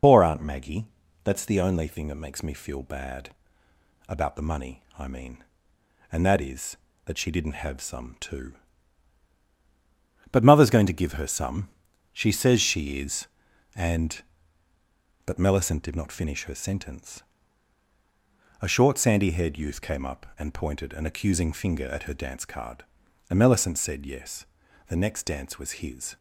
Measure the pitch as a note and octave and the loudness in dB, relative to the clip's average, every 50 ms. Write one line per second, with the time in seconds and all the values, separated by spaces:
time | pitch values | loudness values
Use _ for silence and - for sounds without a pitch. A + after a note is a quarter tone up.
0 | - C#3+ C3 A2 F2+ E2 D#2 C2+ D2+ D2+ C#2 C2+ C#2 D2 D2+ G2+ A2 - _ _ | 10 10 10 10 10 6 4 -2 -6 -8 -8 -8 -10 -8 -8 -8 -8 -10 _ _
1 | _ _ _ _ _ G#2 G2 - - - G#2+ F#2+ F2 F#2+ F#2 E2+ D#2+ D2+ - F2 | _ _ _ _ _ -2 -2 -2 0 0 2 2 2 2 2 0 -2 -4 -6 -8
2 | D2+ D2 C#2+ D2 D#2 C#2+ - - - D#2 C#2 - - - C#2 C2+ C2 _ C#2 C2+ | -8 -8 -8 -8 -10 -12 -10 -8 -8 -8 -8 -8 -10 -10 -10 -10 -10 _ -10 -10
3 | C2+ C2+ B1+ C2 B1+ - - _ _ _ _ _ _ _ _ _ _ _ _ _ | -8 -10 -10 -12 -14 -18 -20 _ _ _ _ _ _ _ _ _ _ _ _ _
4 | _ - F#2 C#2+ D#2 C#2 - - D2+ D#2+ D#2+ D2 C2 B1+ B1+ - _ _ _ - | _ -10 -4 -4 -4 -4 -2 -4 -4 -4 -4 -4 -6 -10 -14 -16 _ _ _ -12
5 | C#2 C2+ C2 B1+ B1+ B1 B1 - - _ _ _ _ _ _ _ _ _ _ _ | -12 -10 -10 -12 -12 -14 -16 -18 -20 _ _ _ _ _ _ _ _ _ _ _
6 | _ _ - E2 F2 F#2+ G2 E2 C#2+ C2+ C2 B1+ - - - _ _ _ _ _ | _ _ -2 2 4 4 4 4 2 -4 -8 -10 -12 -14 -14 _ _ _ _ _
7 | _ - D#2+ - - - D#2+ F2 D#2 D#2 C#2+ - - D2+ C2+ C2 - - - B1 | _ -8 -8 -6 -6 -4 -4 -2 -4 -4 -8 -6 -8 -8 -8 -8 -12 -12 -10 -12
8 | B1 B1 B1 _ - - - C#2 B1+ B1+ C2+ _ _ _ _ _ _ _ _ _ | -12 -14 -14 _ -12 -12 -10 -10 -12 -14 -16 _ _ _ _ _ _ _ _ _
9 | _ _ _ _ _ _ _ _ _ _ _ _ _ _ _ _ _ _ _ _ | _ _ _ _ _ _ _ _ _ _ _ _ _ _ _ _ _ _ _ _
10 | _ _ _ _ _ - - C3 A2+ C3+ D3 D3 D3 A2 B2 A2+ G2+ F2+ E2 - | _ _ _ _ _ 0 2 6 10 10 10 10 10 8 8 6 6 4 2 0
11 | F2+ D2 C#2 C#2+ D2+ - - - D2+ B1+ C#2 F#2 G2+ - _ _ _ _ _ _ | -2 -2 -2 -6 -6 -6 -4 -4 -4 -4 -4 -6 -8 -8 _ _ _ _ _ _
12 | _ _ _ - - G#2+ G2+ - - B2+ B2 G#2+ - - - E2+ D2 C#2 C#2 C#2 | _ _ _ 0 0 0 0 4 4 4 4 4 4 0 0 -2 -4 -4 -6 -6
13 | C#2+ C#2 - - - _ _ _ _ _ _ _ _ _ _ - F2 E2+ E2+ E2 | -6 -6 -8 -8 -10 _ _ _ _ _ _ _ _ _ _ -2 0 0 2 0
14 | E2 D#2+ - - - _ _ _ _ _ _ _ _ _ _ _ _ _ _ _ | 0 -2 -4 -10 -16 _ _ _ _ _ _ _ _ _ _ _ _ _ _ _
15 | _ _ _ _ _ - E2+ - F2+ G2 F#2+ G2 F#2 - E2 D2 - - D2+ F2 | _ _ _ _ _ -8 -2 2 4 4 4 4 2 0 -2 -2 -4 -6 -6 -6
16 | D2+ - - - F2+ D#2 C#2 - - - C2+ - - G2 G2 F#2+ - - C2+ - | -8 -8 -8 -6 -6 -4 -4 -8 -8 -10 -10 -8 -6 -4 -4 -6 -6 -10 -14 -16
17 | _ - - - _ _ _ _ _ _ _ _ _ _ _ _ _ _ _ _ | _ -18 -20 -20 _ _ _ _ _ _ _ _ _ _ _ _ _ _ _ _
18 | _ _ _ _ _ _ _ _ _ _ _ _ - F#2 - - B2 C#3+ C3 - | _ _ _ _ _ _ _ _ _ _ _ _ -4 -2 4 4 4 4 4 2
19 | - A#2+ G#2+ G2+ G2+ F#2 D#2 F2 E2+ D#2+ C#2+ C#2+ D#2 D2 C#2 - - - D#2 C2+ | 2 4 4 4 4 2 0 0 -2 -2 -2 -4 -8 -8 -8 -8 -6 -6 -6 -6
20 | C2 C2 C2 - - - - - D2+ D2+ - - - D2+ D2 - D#2 D2+ D2+ D2+ | -6 -8 -10 -12 -16 -20 -12 -8 -8 -8 -6 -6 -6 -6 -6 -6 -10 -12 -8 -8
21 | D#2 D#2 - - - G2+ F#2 E2 F2 D#2 D2+ - - F#2+ E2 D2 C2 B1+ C#2+ D2 | -8 -6 -6 -2 0 0 2 2 0 -2 -2 -2 -2 -2 -2 -2 -4 -6 -8 -8
22 | - - C#2+ - D2 C2 C2 - - - - - A1+ A#1 A#1+ - - _ _ _ | -8 -8 -8 -8 -8 -10 -10 -12 -12 -12 -10 -12 -12 -12 -14 -16 -20 _ _ _
23 | _ _ _ _ _ _ F2 F#2+ A#2 B2+ B2 - - F#2 D#2+ - - - D2 C#2 | _ _ _ _ _ _ 4 6 6 6 6 4 2 -2 -4 -4 -4 -6 -6 -8
24 | C#2 C#2 C2+ B1+ - - - - - _ _ _ _ _ _ _ _ - F2+ E2+ | -8 -10 -12 -12 -12 -14 -16 -16 -18 _ _ _ _ _ _ _ _ -4 -2 -2
25 | F#2+ G#2+ - - - - D#2 C#2 C2+ - - - C#2 - - - - C#2+ B1 B1 | -2 -2 -4 -6 -6 -6 -6 -6 -8 -12 -12 -12 -12 -12 -10 -10 -10 -10 -10 -10
26 | - - - _ | -12 -14 -12 _